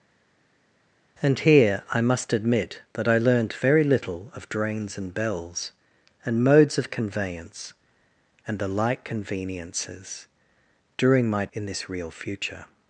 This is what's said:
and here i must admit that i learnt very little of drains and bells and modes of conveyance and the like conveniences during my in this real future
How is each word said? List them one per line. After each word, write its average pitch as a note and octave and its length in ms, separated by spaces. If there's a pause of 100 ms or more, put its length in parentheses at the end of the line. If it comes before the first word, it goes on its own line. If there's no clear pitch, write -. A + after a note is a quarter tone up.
(1200)
and C#3 180
here A#2+ 500
i A#2 120
must B2 300
admit A2 500 (120)
that G#2+ 140
i A#2 100
learnt A#2 360
very D3+ 300
little A2+ 520
of - 140
drains G#2+ 500
and F#2 140
bells F#2 580 (520)
and A#2 200
modes C#3+ 340
of - 140
conveyance F#2+ 840 (760)
and G#2 120
the G2 80
like A2 360
conveniences F#2+ 1200 (680)
during C3 320
my G2+ 260
in G#2+ 120
this - 240
real F2 220
future F2 540 (240)